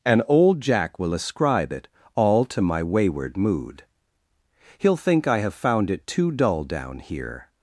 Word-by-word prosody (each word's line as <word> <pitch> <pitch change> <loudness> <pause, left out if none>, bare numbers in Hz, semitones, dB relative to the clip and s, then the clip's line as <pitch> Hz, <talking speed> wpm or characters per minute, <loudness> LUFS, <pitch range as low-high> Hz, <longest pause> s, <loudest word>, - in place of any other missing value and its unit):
And 115 -1 +5
old 170 +3 +5
Jack 125 -7 -1
will 85 -2 -3
ascribe 85 - -1
it - - -10 0.3
all 110 +2 +4
to 110 - -6
my 85 -3 0
wayward 85 - -1
mood; 100 +1 -3 1.0
he'll 195 -2 +3
think 160 -1 +1
I 115 - +2
have 105 -2 -4
found 110 -6 0
it 95 - -5
too 175 -1 0
dull 130 - 0
down 65 -1 -9
here. - - -11
110 Hz, 165 wpm, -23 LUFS, 85-135 Hz, 1.0 s, And